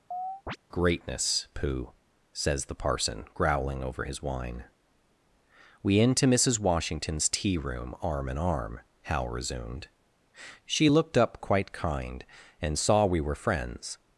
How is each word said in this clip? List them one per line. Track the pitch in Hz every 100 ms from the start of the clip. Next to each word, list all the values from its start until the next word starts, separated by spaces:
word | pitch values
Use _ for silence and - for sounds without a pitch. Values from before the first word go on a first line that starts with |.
| _ 719 740 784 - - _
"Greatness, | 87 87 85 - 64 - - -
pooh!" | - 73 65 60 _ _ _ _
says | - - 69 -
the | 73
parson, | 71 64 - 55 -
growling | - 82 73 69 67
over | 65 - -
his | 65
wine. | 71 65 62 60 - _ _ _ _ _ _ _ _ _ - _
"We | 104 101
into | 120 127 135
Missus | 123 131 113
Washington's | 98 82 - 78 - 78 -
tea | - 104 87
room | 69 62 62 -
arm | 87 71 67
in | 65
arm," | 90 76 53 57 _ _
Hal | - 73 62
resumed; | 58 60 64 57 65 - _ _ _ _ - - -
"she | - -
looked | 151 151 160 123
up | 113 -
quite | - 98 98
kind, | - 85 71 64 64 - - - _
and | 78 76
saw | - 107 101
we | 87
were | 73
friends. | 73 - 85 62 - - - _